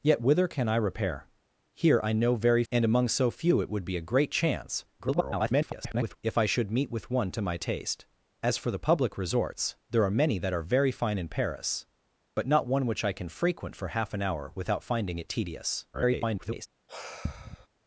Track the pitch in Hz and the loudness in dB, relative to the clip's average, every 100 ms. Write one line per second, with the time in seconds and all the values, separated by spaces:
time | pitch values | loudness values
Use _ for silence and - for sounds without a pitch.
0 | 147 - 117 160 180 - 113 113 104 - | 4 4 4 4 2 0 2 2 2 0
1 | 98 69 - _ _ _ _ - 165 123 | -2 -2 -12 _ _ _ _ 0 4 4
2 | 110 110 117 120 120 120 120 120 113 120 | 4 2 4 4 4 4 4 2 4 4
3 | 123 - 127 - 170 127 90 104 90 87 | 2 2 0 2 2 2 2 -2 -2 -4
4 | 82 123 147 - 165 87 - - - _ | 2 2 2 0 0 -2 -6 -10 -12 _
5 | 127 143 135 92 - 135 - - - - | -2 -2 -2 -2 2 2 0 -8 -4 -2
6 | 113 - 110 117 107 - 101 117 139 113 | -4 -2 0 2 2 2 0 -2 -2 -4
7 | - 123 98 117 98 85 - 95 - - | -2 -2 -2 -2 -2 -2 -2 -4 -4 -10
8 | - _ _ _ 117 120 127 95 - 160 | -14 _ _ _ -2 0 -4 -2 0 2
9 | 123 - 90 120 85 - - - _ 113 | 2 -2 0 0 0 -4 -8 -8 _ 2
10 | 98 107 151 98 92 87 80 127 139 - | 2 2 2 0 0 -2 0 2 2 0
11 | 113 104 85 - 104 69 - - - _ | -2 0 -2 -2 -4 -4 -6 -8 -10 _
12 | _ _ _ - 123 147 120 135 127 107 | _ _ _ -4 2 0 2 0 0 0
13 | 107 - 85 - 180 170 82 - 90 113 | -2 -2 -8 -2 -2 -2 -8 -6 -4 -4
14 | 110 101 98 80 69 95 92 95 - 117 | -4 -2 -2 -2 -6 -6 -2 -2 -2 -2
15 | 98 85 - - 90 71 - - - - | -2 -4 -4 -4 -4 -6 -6 -8 -8 0
16 | 123 120 113 104 - - - _ _ - | 0 2 0 -2 -4 -8 -12 _ _ -14
17 | - - - - - - - _ | -14 -8 -8 -8 -16 -18 -20 _